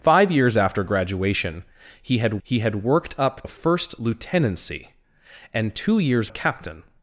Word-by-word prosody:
Five 185 +5 +7
years 125 -7 +4
after 100 0 +2
graduation 95 -2 -1 0.4
he 125 - 0
had 110 -3 -1
he 125 +3 -1
had 110 -3 -2
worked 145 +10 0
up 135 -1 -1
a - - -12
first 175 -1 -1
lieutenancy, 115 - -2 0.6
and 110 -2 -2
two 215 - +2
years 125 - +1
a - - -11
captain. 110 - -4
115 Hz, 155 wpm, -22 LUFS, 100-150 Hz, 0.6 s, Five